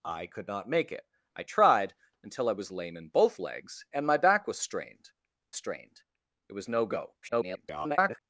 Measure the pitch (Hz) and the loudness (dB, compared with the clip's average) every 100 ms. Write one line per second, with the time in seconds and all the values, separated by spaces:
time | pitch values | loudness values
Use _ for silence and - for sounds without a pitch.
0 | - 82 90 - 92 101 107 165 - - | -8 -8 -10 -10 -8 -8 0 0 0 -8
1 | _ _ _ - - - 196 113 98 _ | _ _ _ -14 -2 6 8 6 2 _
2 | _ _ 104 - 117 101 95 92 87 85 | _ _ -12 -2 0 0 -4 -6 -8 -10
3 | 82 156 226 - 82 62 - - - 143 | 0 4 4 2 -8 -8 -14 -20 -8 -4
4 | 147 151 175 202 - 98 - 95 60 - | 2 4 6 4 0 -6 -4 -6 -8 -18
5 | - _ _ _ _ - 110 73 55 - | -20 _ _ _ _ -12 -10 -10 -14 -20
6 | _ _ _ _ _ 101 98 117 110 82 | _ _ _ _ _ -10 -2 0 0 -2
7 | 71 _ - 117 92 92 - 151 151 147 | -6 _ -4 -2 -2 -8 -10 -8 -2 0
8 | 190 - | 0 -2